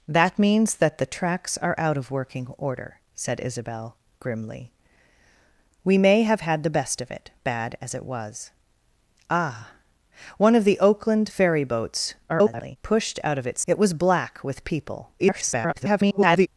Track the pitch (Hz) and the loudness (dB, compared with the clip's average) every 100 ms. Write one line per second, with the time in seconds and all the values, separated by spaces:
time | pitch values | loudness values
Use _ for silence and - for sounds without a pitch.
0 | - 160 180 - 202 214 220 - 156 - | 0 2 2 2 2 4 2 2 0 0
1 | - - 180 180 - - 175 - 160 143 | -6 -4 -4 -4 -6 -4 -4 -2 -2 -2
2 | 123 135 127 131 123 - 143 127 - - | -4 -8 -6 -10 -12 -8 -8 -8 -12 -18
3 | _ - - 120 127 123 113 113 113 _ | _ -12 -8 -6 -6 -8 -10 -10 -12 _
4 | _ _ 131 113 110 123 123 _ _ _ | _ _ -8 -8 -8 -12 -16 _ _ _
5 | _ _ _ _ _ _ _ _ 180 196 | _ _ _ _ _ _ _ _ 2 4
6 | 196 208 220 220 160 156 156 151 131 - | 6 6 4 0 0 -2 0 -2 -4 -8
7 | 123 - - _ 135 117 113 - 123 131 | -8 -12 -16 _ -6 -4 -6 -10 -10 -10
8 | - 123 107 113 - _ _ _ _ _ | -8 -8 -10 -14 -18 _ _ _ _ _
9 | _ _ - 170 160 113 107 _ _ _ | _ _ -4 -2 -2 -8 -20 _ _ _
10 | _ _ - - 208 233 202 - 190 208 | _ _ -20 2 4 6 4 6 4 4
11 | 226 220 214 - 185 156 131 117 113 - | 0 0 0 2 2 2 0 -2 -4 -6
12 | - - - 160 214 - - - - 220 | -8 -10 -4 2 2 0 -14 -16 -2 -2
13 | - - 151 139 123 - - 170 202 156 | 0 -6 -4 -4 -4 -6 -2 2 2 2
14 | 180 175 120 - 135 131 - 156 - 98 | 2 2 -2 -8 -8 -8 -6 -6 -6 -14
15 | - _ 185 - - 120 113 - 202 208 | -14 _ 0 0 -4 -2 -4 -4 -2 2
16 | 202 196 185 175 185 | 2 4 4 4 2